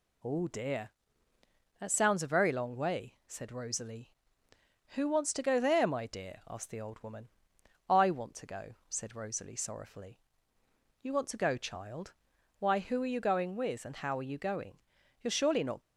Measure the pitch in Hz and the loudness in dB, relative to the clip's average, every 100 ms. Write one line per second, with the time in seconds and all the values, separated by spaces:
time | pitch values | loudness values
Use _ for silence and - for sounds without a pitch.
0 | _ _ 120 156 175 - 131 127 107 _ | _ _ -4 -2 -2 -4 -4 -4 -6 _
1 | _ _ _ _ _ _ _ _ 196 - | _ _ _ _ _ _ _ _ -2 4
2 | 214 196 156 165 196 127 123 123 160 156 | 6 4 4 6 6 4 -2 0 0 0
3 | 120 _ _ - 117 123 120 120 113 113 | -6 _ _ -12 -8 -8 -4 -4 -4 -10
4 | 120 _ _ _ _ - _ _ _ - | -14 _ _ _ _ -20 _ _ _ -2
5 | 294 302 294 - 269 254 262 330 214 127 | 2 2 2 -2 2 4 6 6 4 2
6 | 117 95 95 - - 113 - 113 107 110 | -4 -8 -10 -12 -12 -10 -8 -8 -8 -10
7 | 110 110 117 _ _ _ _ _ - 190 | -12 -12 -14 _ _ _ _ _ 4 6
8 | 190 139 113 - - 98 104 110 _ - | 6 2 -6 -10 -10 -10 -10 -16 _ -8
9 | 110 117 110 110 101 110 - 107 101 - | -6 -8 -6 -6 -8 -8 -6 -8 -10 -12
10 | 95 110 _ _ _ _ _ _ _ _ | -14 -18 _ _ _ _ _ _ _ _
11 | 262 277 269 226 175 127 - 90 101 135 | -2 -2 -2 0 0 2 -4 -8 -8 -10
12 | 196 _ _ _ _ _ 196 196 196 247 | -12 _ _ _ _ _ 2 2 2 0
13 | 254 247 220 185 180 202 247 120 - 120 | 0 0 2 2 2 -2 -2 -2 -8 -6
14 | 139 135 131 139 196 190 95 - _ _ | -2 -2 -2 -4 -2 -4 -6 -14 _ _
15 | _ _ 240 - 285 285 131 113 _ | _ _ -2 2 4 4 2 -4 _